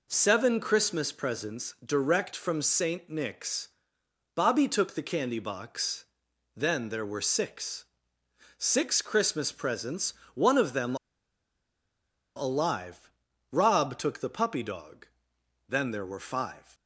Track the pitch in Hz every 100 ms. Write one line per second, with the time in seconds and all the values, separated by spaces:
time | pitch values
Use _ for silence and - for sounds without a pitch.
0 | _ - 202 226 247 226 - 214 - 160
1 | 143 - 135 113 107 117 - - 120 143
2 | 135 180 202 - - 156 143 - 170 180
3 | - 156 123 - - - - _ _ _
4 | _ _ _ - 196 254 269 - 185 -
5 | 147 170 127 117 104 95 113 - - -
6 | - _ _ _ _ - 151 156 113 110
7 | 104 104 - - 196 - - - - _
8 | _ _ _ _ - _ - 262 - -
9 | - 214 202 156 139 - 135 113 113 180
10 | - - - - 208 269 165 127 123 131
11 | _ _ _ _ _ _ _ _ _ _
12 | _ _ _ - 135 135 165 110 90 85
13 | - _ _ _ _ 143 185 190 139 123
14 | 151 - 135 - 226 147 107 90 76 -
15 | - _ _ _ _ _ _ 135 131 107
16 | 95 95 - 131 113 - - -